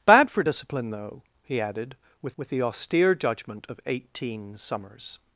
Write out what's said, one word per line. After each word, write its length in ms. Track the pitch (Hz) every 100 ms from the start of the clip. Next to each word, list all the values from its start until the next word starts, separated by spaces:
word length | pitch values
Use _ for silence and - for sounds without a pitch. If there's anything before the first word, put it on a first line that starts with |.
Bad 260 | - 233 285
for 120 | -
discipline, 500 | 151 - - 139 117
though," 320 | 107 104 - _ _
he 160 | - 127
added 360 | 107 104 123 - _ _
with 140 | 139 -
with 140 | 131
the 140 | 131
austere 520 | 120 - - 165 185
judgment 520 | 175 127 113 - 107 -
of 120 | 123 -
eighteen 720 | 131 131 - 123 110 101 107
summers. 600 | - 110 98 107 - - _